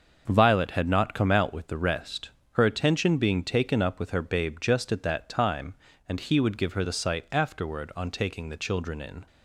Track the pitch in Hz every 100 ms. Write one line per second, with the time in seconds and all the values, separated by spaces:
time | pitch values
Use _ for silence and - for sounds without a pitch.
0 | _ _ - 98 117 104 85 - 85 92
1 | 107 - 98 101 92 80 - 80 87 80
2 | - - - _ _ - 110 - 151 160
3 | 180 156 113 92 85 120 127 127 92 -
4 | 87 92 80 87 82 78 - 123 - 107
5 | 85 80 - - 113 73 69 - - _
6 | - 90 - 151 117 101 92 98 90 -
7 | 90 82 - 147 156 - 82 76 76 -
8 | 90 - 98 - 80 76 - 95 80 76
9 | 64 62 - _